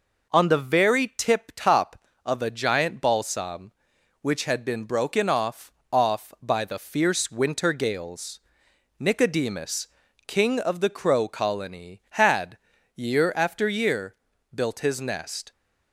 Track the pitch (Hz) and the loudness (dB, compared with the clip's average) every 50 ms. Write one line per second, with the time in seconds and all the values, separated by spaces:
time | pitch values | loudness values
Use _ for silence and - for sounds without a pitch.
0 | _ _ _ _ _ _ - 165 175 170 156 151 139 127 147 170 190 208 240 262 | _ _ _ _ _ _ 4 4 6 6 2 2 2 2 2 4 4 4 4 2
1 | 262 226 _ - - - 233 220 _ - _ - - 196 165 117 90 - - - | 0 -2 _ -4 0 0 0 0 _ -14 _ 0 4 4 4 4 4 0 -8 -20
2 | _ _ _ _ _ 120 127 120 120 113 113 117 131 123 117 139 156 170 - - | _ _ _ _ _ -4 -2 -2 -2 -6 -4 -2 0 2 2 2 0 0 -4 0
3 | - 120 117 110 104 - - 104 90 90 87 87 92 104 _ _ _ _ _ _ | 2 2 2 2 0 -4 -6 -6 -6 -6 -8 -12 -14 -18 _ _ _ _ _ _
4 | _ _ _ _ - 139 151 147 - 156 127 120 117 127 120 113 110 107 123 113 | _ _ _ _ -2 -2 -2 -2 0 -2 -2 -2 -2 -4 -4 -4 -4 -2 -2 0
5 | 123 147 - 214 208 190 151 120 110 117 - - - - _ _ _ _ - 127 | 0 0 0 0 2 2 0 0 0 -2 -6 -10 -20 -20 _ _ _ _ 2 4
6 | 120 113 107 - - - - _ - 117 123 110 110 95 98 - - - - 147 | 4 4 0 -2 -6 -18 -20 _ -2 -2 0 0 0 -4 -8 -12 -10 -6 -2 0
7 | 160 175 180 - - - 113 113 131 143 151 - - 170 156 131 131 113 104 90 | 0 0 0 0 -4 -6 -2 -2 0 0 0 0 -2 -2 0 0 -2 -2 -2 -4
8 | 85 85 87 - - - - - _ _ _ _ _ _ _ _ _ _ _ _ | -8 -12 -12 -12 -14 -14 -14 -18 _ _ _ _ _ _ _ _ _ _ _ _
9 | 135 185 220 - 254 208 151 165 139 117 101 87 80 - - - - _ _ _ | -2 -2 2 2 2 2 2 -2 -2 -2 -4 -6 -8 -6 -8 -8 -8 _ _ _
10 | _ _ _ _ _ - - 196 208 233 254 254 - - 180 175 190 202 202 - | _ _ _ _ _ -4 0 0 2 2 0 0 -2 -2 -2 0 -2 -2 -2 0
11 | - 175 139 120 110 107 - - 110 104 104 101 95 92 92 87 87 87 92 _ | 2 2 4 4 2 -2 -2 -2 -2 -2 -2 -4 -8 -10 -12 -14 -16 -16 -18 _
12 | _ _ - - 214 202 139 101 90 87 - _ _ _ _ _ _ _ _ - | _ _ 2 4 4 4 4 2 -2 -8 -12 _ _ _ _ _ _ _ _ -8
13 | 120 120 127 139 160 175 - 160 165 175 - - 208 214 202 214 233 208 139 104 | -4 0 2 2 2 2 2 0 -2 -2 0 -2 -2 -2 0 0 0 0 0 -2
14 | 95 95 _ _ _ _ _ _ _ _ - 113 123 113 110 - - 143 135 127 | -4 -10 _ _ _ _ _ _ _ _ -4 -4 -4 -4 -4 -2 -2 -2 -2 -2
15 | 131 127 104 85 80 - - - - - _ _ _ _ _ _ _ _ | -4 -6 -6 -6 -8 -10 -12 -12 -12 -14 _ _ _ _ _ _ _ _